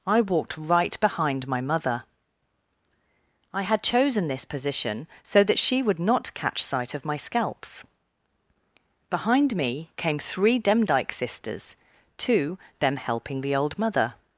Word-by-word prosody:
I 215 +4 +4
walked 180 -9 -2
right 175 +3 +1
behind 150 -10 0
my 130 -2 -2
mother. 130 -4 -1 1.5
I 195 +1 -2
had 215 +2 0
chosen 245 - +3
this 135 -2 -3
position 140 -2 -2 0.2
so 200 - +6
that 200 - +2
she 260 +1 +5
would 200 -7 0
not 230 +9 +1
catch - - 0
sight 125 0 0
of 145 - -8
my 150 -1 -2
scalps. 235 +10 -3 1.2
Behind 255 +1 +2
me 145 +2 -3
came 155 -3 -1
three 215 +11 +2
Demdike 215 0 +2
sisters, - - -2 0.4
two 190 - +1 0.2
them 140 -1 +1
helping 130 +2 -5
the 140 +1 -1
old 145 +6 -1
mother. 225 -1 0
165 Hz, 140 wpm, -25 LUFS, 140-215 Hz, 1.5 s, so